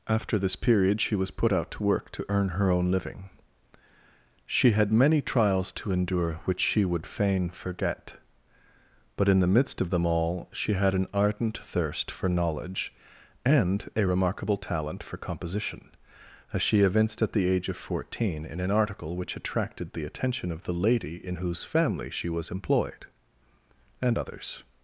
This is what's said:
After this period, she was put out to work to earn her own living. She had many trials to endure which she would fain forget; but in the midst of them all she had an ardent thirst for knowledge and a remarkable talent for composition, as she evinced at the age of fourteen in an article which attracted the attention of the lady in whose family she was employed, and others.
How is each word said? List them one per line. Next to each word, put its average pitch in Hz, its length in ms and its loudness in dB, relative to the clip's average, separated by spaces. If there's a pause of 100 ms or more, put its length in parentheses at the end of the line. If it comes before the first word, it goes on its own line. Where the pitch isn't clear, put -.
After 110 320 2
this 92 160 2
period, 104 440 4
she - 160 0
was 92 160 0
put 110 220 0
out 85 180 0
to - 120 -6
work 101 300 0
to - 160 -6
earn 101 200 2
her 92 220 2
own 90 200 2
living. 92 380 -4 (1160)
She - 260 4
had 104 220 2
many 139 300 4
trials 98 520 2
to - 180 -4
endure 90 440 0 (100)
which 92 160 0
she - 240 2
would 87 200 0
fain 95 440 0
forget; - 680 -6 (1000)
but 98 100 2
in 95 140 6
the 90 120 4
midst 127 280 2
of 90 80 0
them 87 160 0
all 82 480 -2
she - 220 -2
had 95 200 2
an 92 180 0
ardent 104 440 0
thirst - 540 -4
for - 180 -2
knowledge 85 680 -2 (480)
and 107 540 2
a 104 100 2
remarkable 92 520 0
talent 78 440 -4
for - 160 -10
composition, - 760 -6 (640)
as - 80 0
she 104 200 4
evinced 107 420 4
at 107 100 -2
the 95 140 4
age 92 200 2
of 90 100 -4
fourteen 82 680 -4
in 82 160 -6
an 92 80 0
article 98 480 0
which 90 180 -4
attracted - 600 -4
the 78 100 -4
attention 107 460 -4
of 82 140 -6
the 87 100 -2
lady 90 500 0
in 90 120 -4
whose 87 280 -2
family 92 460 -2
she - 180 -6
was 82 220 -4
employed, 95 560 -2 (920)
and 120 200 0
others. - 480 -6 (180)